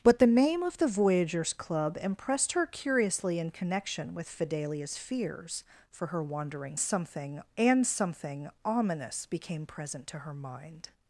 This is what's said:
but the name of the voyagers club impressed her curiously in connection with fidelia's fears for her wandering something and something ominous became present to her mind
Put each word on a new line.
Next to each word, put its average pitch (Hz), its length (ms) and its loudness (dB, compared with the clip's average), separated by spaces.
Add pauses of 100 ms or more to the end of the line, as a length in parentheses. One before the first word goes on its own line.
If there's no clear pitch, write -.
but 240 140 8
the 247 100 10
name 285 360 6
of 349 140 -2
the 330 100 4
voyagers 180 640 2
club 156 480 -2
impressed 196 520 -2
her 349 120 2
curiously 202 720 0
in 165 140 -4
connection 175 640 -4
with 170 120 -8
fidelia's 151 720 -4
fears 180 680 -6 (280)
for - 160 -6
her 160 160 -4
wandering 147 540 -6
something 147 640 -4 (180)
and 247 280 6
something 147 640 -4 (160)
ominous 202 600 -2
became 160 400 -6
present 151 420 -10
to 151 120 -10
her 147 140 -10
mind 143 560 -12 (200)